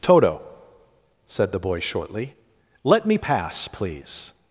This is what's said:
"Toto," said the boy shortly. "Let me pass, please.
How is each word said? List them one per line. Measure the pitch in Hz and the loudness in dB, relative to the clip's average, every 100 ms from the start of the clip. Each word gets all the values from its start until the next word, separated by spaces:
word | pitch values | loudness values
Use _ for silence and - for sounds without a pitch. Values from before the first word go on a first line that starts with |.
"Toto," | - 175 95 78 - - - _ _ _ _ _ _ | 8 8 6 0 -12 -20 -20 _ _ _ _ _ _
said | - 95 | -2 -2
the | 95 | -2
boy | 92 85 | -4 -4
shortly. | - 92 80 98 131 _ _ _ _ _ | -4 -6 -6 -10 -10 _ _ _ _ _
"Let | 131 220 | 2 2
me | 214 | 4
pass, | 214 - 127 85 - | 0 0 -2 -2 -8
please. | - - 98 73 - - - _ _ | -10 -6 -8 -8 -14 -14 -16 _ _